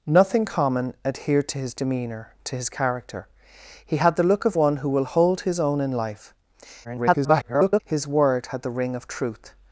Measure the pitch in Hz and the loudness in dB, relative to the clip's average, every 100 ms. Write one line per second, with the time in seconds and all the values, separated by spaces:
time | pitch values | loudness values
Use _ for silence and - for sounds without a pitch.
0 | - 165 196 226 220 - 139 127 127 - | 6 4 6 2 0 0 0 0 -4 -4
1 | 135 127 - 143 139 139 131 - 131 127 | -6 -4 0 0 0 -6 -8 -6 -4 -4
2 | 120 110 113 _ - 127 123 - 131 123 | -6 -10 -14 _ -10 -8 -8 -2 -2 -2
3 | - 101 - _ _ - - - - 151 | -8 -12 -12 _ _ -20 -20 -20 -6 2
4 | 170 165 175 202 226 170 147 143 139 135 | 2 4 2 2 0 2 0 0 0 0
5 | 131 165 175 185 190 175 147 143 139 123 | 0 2 2 2 -4 -2 -2 0 -2 -2
6 | 113 104 - _ _ _ - - 120 120 | -4 -8 -18 _ _ _ -20 -20 -14 -2
7 | 120 165 135 156 - 127 190 208 - 156 | 2 2 4 2 2 2 2 2 0 -4
8 | 143 147 143 127 - 131 127 120 127 123 | -2 2 2 0 -4 -8 -6 -4 -4 -6
9 | - - 123 113 - _ _ | -10 -6 -6 -6 -18 _ _